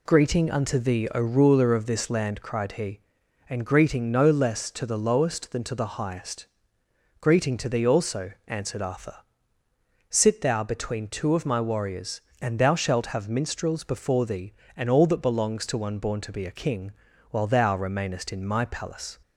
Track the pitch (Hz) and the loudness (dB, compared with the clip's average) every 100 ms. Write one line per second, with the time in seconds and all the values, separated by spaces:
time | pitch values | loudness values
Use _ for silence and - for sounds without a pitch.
0 | - 160 147 175 160 143 135 135 123 120 | 6 4 6 2 0 0 0 0 0 0
1 | 110 127 117 127 143 135 123 113 110 110 | 0 -2 0 4 6 6 4 2 0 -4
2 | - 117 107 104 - 113 101 - 104 101 | -2 -2 -2 -6 -6 -6 -6 -6 -8 -10
3 | _ _ _ _ _ 120 113 139 160 131 | _ _ _ _ _ -8 2 4 4 2
4 | 117 120 151 147 123 110 - - 120 107 | 0 4 4 4 0 -2 -10 -8 -6 -2
5 | 110 123 165 - - 123 113 120 107 - | 2 2 2 -4 -8 -8 -6 -6 -6 -6
6 | 101 90 - - - _ _ _ _ _ | -8 -8 -12 -14 -16 _ _ _ _ _
7 | _ _ 156 170 147 120 123 120 117 151 | _ _ 4 4 2 -4 -2 0 4 4
8 | 165 - 92 - _ 110 101 104 92 92 | 2 -8 -10 -14 _ -8 -6 -6 -8 -8
9 | - - _ _ _ _ _ _ _ _ | -14 -18 _ _ _ _ _ _ _ _
10 | _ - 214 214 139 110 110 117 - 113 | _ 4 4 4 -2 -2 -2 -6 -4 -6
11 | 107 - 151 165 151 120 113 107 101 92 | -6 -4 0 0 0 -2 0 -2 -4 -8
12 | 95 - _ _ 123 113 131 160 - 120 | -10 -14 _ _ -6 4 4 4 2 0
13 | - 117 104 117 156 - 165 160 - 135 | 0 -8 -4 -4 -4 -4 -2 -4 -4 -6
14 | - 127 113 95 95 _ _ - 120 131 | 0 0 0 -4 -8 _ _ -6 4 6
15 | 165 170 131 117 110 110 - 120 104 104 | 6 4 0 0 -2 -4 -6 -4 -4 -4
16 | 107 104 - 101 90 - 160 104 98 - | -4 -4 -6 -8 -10 -6 -4 -4 -8 -14
17 | _ _ _ 113 107 123 110 95 95 98 | _ _ _ -4 2 4 4 2 -2 -2
18 | 98 92 - 95 98 110 120 - 92 - | -4 -6 -8 -6 -2 -2 -2 -6 -12 -12
19 | - - _ | -14 -16 _